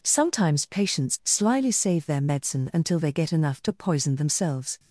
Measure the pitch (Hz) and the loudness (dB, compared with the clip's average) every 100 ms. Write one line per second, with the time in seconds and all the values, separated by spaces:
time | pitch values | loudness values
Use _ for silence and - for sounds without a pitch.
0 | - - 330 247 170 147 - 196 196 - | 0 2 2 2 2 2 -2 -2 0 0
1 | 131 - - - 208 262 262 - 196 170 | -2 -4 -2 0 2 2 0 0 0 0
2 | 147 143 143 143 - 135 127 170 160 170 | 0 -2 0 -2 -2 -4 -2 -2 0 0
3 | 156 143 160 165 151 135 - - - 147 | 0 -2 0 0 0 -2 -4 -4 -2 0
4 | 143 135 151 - 175 131 131 - _ | 0 0 0 0 -2 -2 -6 -12 _